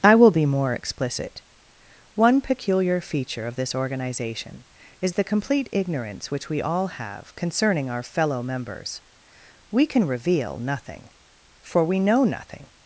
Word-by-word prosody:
"I 210 +2 +11
will 230 -1 +11
be 160 -3 +3
more 140 -3 +1
explicit. 125 +1 -4 0.7
One 235 +5 +6
peculiar 190 -9 +1
feature 130 -8 -5
of 120 +2 -7
this 130 0 -3
organization 130 -3 -5 0.4
is 185 -1 0
the 200 +2 0
complete 230 +7 0
ignorance 145 - -4
which 140 -1 -5
we 150 -1 -2
all 180 +5 -1
have 115 - -11
concerning 170 - 0
our 120 0 -4
fellow 145 -3 -1
members. 125 -1 -7 0.7
We 265 +8 +4
can 255 -8 +3
reveal 135 +1 -1
nothing, 130 0 -7 0.5
for 170 - +2
we 185 +4 +1
know 220 +7 +5
nothing. - - -5
155 Hz, 145 wpm, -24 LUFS, 130-200 Hz, 0.7 s, I